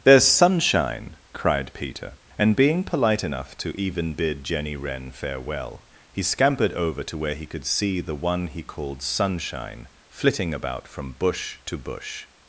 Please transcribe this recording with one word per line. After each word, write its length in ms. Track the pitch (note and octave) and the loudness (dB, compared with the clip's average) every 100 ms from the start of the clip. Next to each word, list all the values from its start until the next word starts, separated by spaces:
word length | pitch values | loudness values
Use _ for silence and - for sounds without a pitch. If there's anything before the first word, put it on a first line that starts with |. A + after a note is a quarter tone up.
"There's 220 | - C3+ | 12 10
Sunshine!" 880 | - - F3+ F3+ - F2+ B1+ A1+ A1 - - | 10 6 6 6 2 2 0 -4 -10 -16 -16
cried 440 | - F2+ C#2 C2 | -2 2 2 -2
Peter, 380 | - C#2 - G1+ - - | -8 -8 -8 -12 -14 -16
and 200 | - G#2+ | 2 2
being 280 | G#2+ C#3+ E3+ | 6 4 4
polite 400 | F3+ D3 A#2 G#2+ | -2 2 2 2
enough 320 | F2 C2+ C#2 - | -2 -4 -8 -8
to 220 | F2 F2+ | -8 -2
even 360 | G2 E2+ E2 | -2 -2 -4
bid 280 | D2+ D#2+ C#2+ | -2 -2 -2
Jenny 320 | C#2 D#2+ D2+ | -4 -4 -4
Wren 360 | C#2+ C#2 C2 C2 | -6 -6 -8 -10
farewell, 720 | - C#2+ C2+ B1+ D2 A#1+ A1 - - - | -8 -6 -6 -6 -6 -6 -12 -20 -20 -10
he 120 | - | -4
scampered 500 | F2+ - C3+ C3 G#2 | -4 2 2 4 0
over 300 | B1+ E2 C#2 | 2 -2 -2
to 140 | C#2 D#2 | -6 -4
where 180 | D2+ | -4
he 100 | D2 | -4
could 220 | D#2 D#2+ D2+ | -6 -8 -4
see 340 | - G#2 F#2 | -2 0 -2
the 140 | E2 | -4
one 320 | D2 F2 F2+ F2 | -2 -2 -2 -4
he 160 | E2 | -8
called 400 | - - C#2 C2+ | -10 -8 -8 -6
Sunshine 840 | - - G2 F2 - C2+ G#1+ A1 A1+ - _ | -6 -2 0 -2 -6 -8 -10 -12 -16 -20 _
flitting 460 | - C#3 - F2 | 0 0 2 -2
about 320 | D2 C2 B1+ - | -2 -4 -6 -10
from 260 | - C2+ | -10 -10
bush 460 | B1+ F#2 E2+ - - - | 0 0 0 -10 -12 -10
to 100 | D2 | -8
bush. 520 | B1+ A#1 - - - _ | -8 -10 -10 -12 -14 _